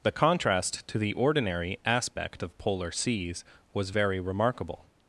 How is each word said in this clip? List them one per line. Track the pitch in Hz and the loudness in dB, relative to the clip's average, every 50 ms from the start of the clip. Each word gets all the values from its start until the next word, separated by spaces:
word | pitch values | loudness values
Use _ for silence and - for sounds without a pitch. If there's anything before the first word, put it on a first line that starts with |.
| _ | _
The | 110 | 0
contrast | - - 151 156 175 170 - 113 98 92 - - - - - | 2 6 4 4 4 4 2 2 2 2 0 -2 -6 -8 -10
to | - - | -4 -2
the | 110 107 104 - | 0 0 0 0
ordinary | - 120 143 156 151 120 95 87 87 85 87 98 - - | 2 2 2 2 2 0 0 -2 -2 -2 -4 -6 -2 0
aspect | 113 117 120 - - _ 82 82 82 - - | 2 2 2 0 -2 _ -6 -8 -8 -6 -8
of | 98 87 - | -8 -8 -8
polar | - - 110 98 92 90 85 | -4 -2 -2 -2 -2 -4 -4
seas | - - - 131 120 101 87 85 87 - - - - - _ _ | -4 -4 -2 -2 -2 -2 -4 -6 -8 -8 -12 -16 -20 -20 _ _
was | _ 104 98 95 | _ -4 -4 0
very | 98 107 104 98 95 92 | 0 2 2 2 0 -2
remarkable. | 90 92 95 98 110 123 120 - 87 82 - - - _ _ _ _ | -2 -2 0 2 2 0 0 -2 -8 -10 -10 -14 -14 _ _ _ _